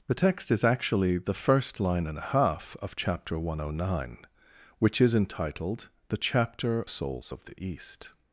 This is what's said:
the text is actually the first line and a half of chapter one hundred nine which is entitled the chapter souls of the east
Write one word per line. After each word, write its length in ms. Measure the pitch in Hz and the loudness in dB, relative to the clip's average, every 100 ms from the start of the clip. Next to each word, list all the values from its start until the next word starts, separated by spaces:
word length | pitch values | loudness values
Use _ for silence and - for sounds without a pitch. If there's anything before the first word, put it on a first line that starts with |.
| - | -2
the 80 | |
text 360 | 123 185 180 - | 2 2 2 0
is 120 | 110 | 4
actually 560 | 117 123 - 104 92 90 | 4 2 0 2 4 2
the 140 | 95 | 0
first 460 | 95 - 135 - - | 0 4 4 2 -2
line 280 | 95 90 80 | 0 0 -2
and 100 | 76 | -6
a 140 | - | -2
half 440 | 135 117 76 - - | 2 2 0 -10 -10
of 140 | 101 | -10
chapter 420 | - - 85 - 82 | -4 -4 -4 -4 -4
one 220 | 82 78 | -2 -4
hundred 240 | 76 78 | -4 -2
nine 340 | 92 85 64 58 - _ _ - - _ | -2 -2 -4 -12 -20 _ _ -20 -20 _
which 200 | 110 - | 2 6
is 140 | 123 | 6
entitled 760 | 113 98 - 80 - 85 117 - _ _ | 6 2 -2 -6 -4 -6 -6 -10 _ _
the 100 | 104 | -4
chapter 720 | - 123 117 - 123 113 - | 0 2 0 -2 -2 -2 -2
souls 440 | - 69 64 - | -6 -4 -6 -8
of 140 | - | -12
the 200 | - - | -14 -10
east 500 | 92 78 - - - _ _ | -8 -8 -10 -12 -14 _ _